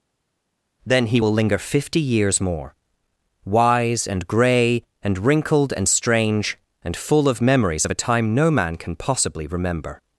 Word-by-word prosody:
Then 130 +1 +2
he 120 +1 +1
will 110 -2 +1
linger 105 -2 +1
fifty 145 - -2
years 110 - +1
more, 80 -7 -6 0.7
wise 115 +2 +2
and 95 -3 -6
grey 120 +1 +2 0.2
and 100 -2 -3
wrinkled 145 +4 +1
and 95 0 -2
strange 110 0 +1 0.2
and 85 0 -7
full 150 -1 +1
of 120 -4 -1
memories 115 - +2
of 100 - -2
a 95 - -2
time 115 -2 0
no 160 +5 +3
man 85 - -1
can 85 -1 -10
possibly 80 -1 -2
remember. 90 -3 -6
110 Hz, 155 wpm, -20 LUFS, 95-125 Hz, 0.7 s, no